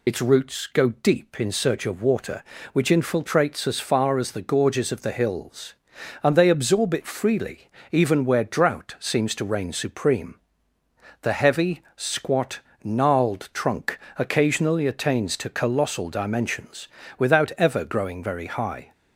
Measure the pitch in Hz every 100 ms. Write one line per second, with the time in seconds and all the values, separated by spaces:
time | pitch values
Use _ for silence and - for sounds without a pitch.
0 | - - 123 135 131 - - - 131 110
1 | - 139 - - 104 - 139 107 117 92
2 | 120 123 - - - - - 135 127 170
3 | - 170 147 160 147 - - - - 135
4 | 135 135 123 110 92 139 139 131 113 113
5 | 110 110 117 87 - - - - _ -
6 | - - 147 151 180 160 123 196 220 156
7 | - - 214 208 - - _ - - 160
8 | 160 151 131 123 110 - 156 117 - -
9 | - 123 110 - 101 104 90 - 85 -
10 | 151 113 85 - _ _ _ _ _ _
11 | - _ 117 107 139 135 180 165 _ -
12 | - - - 131 127 - _ _ 104 113
13 | 143 135 120 98 - - 139 113 - -
14 | - - 131 - 151 143 156 165 143 -
15 | 147 127 95 - - - 117 127 147 -
16 | 85 107 101 117 110 - - - - -
17 | - - 127 156 151 - 165 117 82 113
18 | 98 90 98 87 87 - 107 67 - _
19 | _